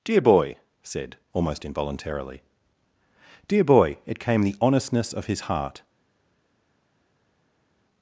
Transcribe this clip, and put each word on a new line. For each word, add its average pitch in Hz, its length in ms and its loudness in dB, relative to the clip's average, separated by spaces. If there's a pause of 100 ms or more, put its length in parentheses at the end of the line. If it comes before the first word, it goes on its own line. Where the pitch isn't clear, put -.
"Dear 220 180 2
boy!" 90 340 6 (260)
said, - 360 -12 (160)
almost 80 300 -4
involuntarily. 71 800 -10 (1040)
"Dear 202 160 0
boy! 110 420 6
it - 140 -8
came 113 220 0
the 101 180 -2
honestness 127 540 0
of - 140 -8
his 98 140 -6
heart!" 71 420 -8 (2250)